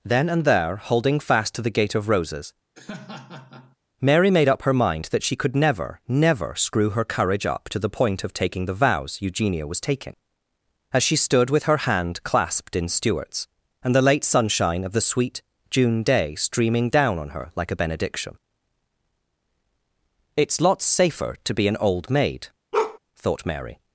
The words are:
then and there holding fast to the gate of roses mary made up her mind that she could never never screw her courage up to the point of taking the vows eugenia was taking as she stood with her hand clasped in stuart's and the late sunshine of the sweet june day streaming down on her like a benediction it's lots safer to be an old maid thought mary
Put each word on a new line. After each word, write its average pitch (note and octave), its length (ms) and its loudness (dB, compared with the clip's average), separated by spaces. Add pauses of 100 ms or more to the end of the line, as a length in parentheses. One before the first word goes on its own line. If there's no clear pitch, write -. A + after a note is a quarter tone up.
then B2+ 260 2
and E3+ 160 0
there F#2+ 320 2
holding B2 420 0
fast A2+ 360 0
to B2 60 -6
the A2+ 80 -2
gate G#2+ 240 0
of G#2+ 160 -2
roses D#2 440 -2 (1500)
mary D#3+ 300 4
made D#3 180 6
up - 140 2
her C3+ 100 2
mind F2+ 400 2
that A#2 100 0
she - 140 -4
could B2+ 180 -2
never C3+ 540 0
never B2+ 480 2
screw G#2+ 340 0
her A2 140 -2
courage G2+ 420 -2
up - 220 -4
to G#2+ 100 -6
the G2+ 100 -2
point G2 360 0
of F#2+ 80 -8
taking F#2 320 -4
the F#2 80 -4
vows F#2+ 480 0
eugenia F#2 440 -2
was D2 140 -8
taking - 360 -6 (760)
as B2+ 120 2
she D#3+ 100 0
stood B2 340 2
with D3 160 2
her D3+ 140 2
hand F2 460 -2
clasped - 500 -2
in F2 140 -2
stuart's - 580 -4 (340)
and B2+ 140 0
the C3+ 60 6
late C#3 240 2
sunshine G2 580 0
of F#2 100 -8
the A2 80 2
sweet - 400 -4 (280)
june A#2 340 2
day F#2 320 0
streaming A#2 540 0
down B2+ 280 2
on D2+ 120 -6
her C#2 260 -10
like F2 160 -4
a F#2 60 -4
benediction D#2+ 600 -4 (2000)
it's - 260 0
lots F3+ 220 2
safer - 600 0
to A2 100 -2
be G2+ 140 2
an G#2+ 80 0
old F#2 340 0
maid A2+ 380 0 (680)
thought - 300 -2
mary C2+ 340 -6 (140)